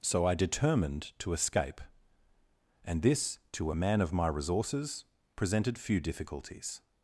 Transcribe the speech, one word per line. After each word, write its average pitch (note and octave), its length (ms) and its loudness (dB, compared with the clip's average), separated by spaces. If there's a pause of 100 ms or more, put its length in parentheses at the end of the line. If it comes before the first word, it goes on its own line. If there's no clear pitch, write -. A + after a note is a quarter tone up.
So F2 240 2
I F2+ 100 6
determined F2 840 0
to F2 140 -2
escape; - 480 0 (1000)
and E2 180 -2
this C3+ 380 2 (140)
to D#2 180 -2
a D2+ 40 0
man G2 280 2
of E2+ 120 0
my E2+ 140 2
resources F2+ 800 -2 (300)
presented G#2+ 420 0
few G2+ 220 0
difficulties. - 800 -8 (220)